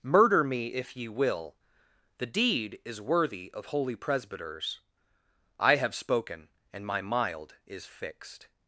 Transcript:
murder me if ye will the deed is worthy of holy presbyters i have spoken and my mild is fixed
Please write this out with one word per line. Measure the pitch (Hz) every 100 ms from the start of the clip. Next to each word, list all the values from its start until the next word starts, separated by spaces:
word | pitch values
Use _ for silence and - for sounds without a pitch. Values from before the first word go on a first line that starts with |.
murder | 127 175 226 190
me | 139 127 117
if | 127 127
ye | 123 117
will | 107 131 90 78 _ _ _ _ _ _ _
the |
deed | 123 156 247 156 107 117
is | - 107
worthy | 104 170 156 95 92
of | - -
holy | 147 131
presbyters | 117 - 139 - 90 82 80 - - _ _ _ _ _ _ _ -
i | 117 139
have | 120
spoken | - - 120 - 82 80 _ _
and | 98
my | 101 98
mild | 98 120 107 80 76 -
is | - 95
fixed | - - 85 - - - - _